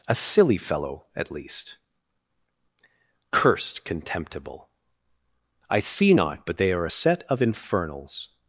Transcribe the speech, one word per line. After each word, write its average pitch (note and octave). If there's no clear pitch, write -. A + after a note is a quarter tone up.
'A A#2
silly D#3
fellow, C#2+
at -
least.' -
Cursed -
contemptible! D2+
'I G#2
see -
not D#2
but E2+
they F#2+
are F2
a D#2
set -
of B2+
infernals!' E2+